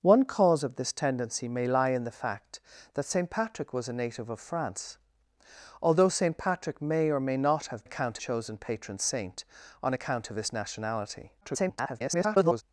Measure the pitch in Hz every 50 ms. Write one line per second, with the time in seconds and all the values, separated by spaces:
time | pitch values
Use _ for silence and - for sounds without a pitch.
0 | - 180 208 254 262 262 - - 196 175 165 147 147 123 - - 131 - - -
1 | 156 139 131 123 123 113 - - 127 120 120 123 123 123 127 131 131 131 127 123
2 | 120 117 - - - 117 101 101 _ _ - - _ _ - - - - _ 143
3 | 139 - - 185 180 170 - 220 220 226 - - 143 - - 127 117 131 120 123
4 | 120 120 117 - 113 117 113 - - - 170 170 151 107 90 - - - - _
5 | _ _ _ _ _ _ _ _ _ - - - - - - - - 170 160 170
6 | 185 190 - - 190 170 165 - - 190 180 - - 165 - - 147 147 156 160
7 | 160 156 147 139 135 135 131 131 135 143 156 151 - - 127 107 _ - - -
8 | 135 120 110 - - - 120 117 110 - 110 107 - - 113 104 - - 98 95
9 | - - - 123 101 92 - - - _ - - - - - _ - 131 131 -
10 | - - 131 120 107 - 104 107 107 - - 113 101 - - - 110 110 113 110
11 | 101 - - - - - _ _ _ - 202 196 196 180 - - 131 - 135 -
12 | - 180 180 170 185 214 214 196 160 165 120 110 - _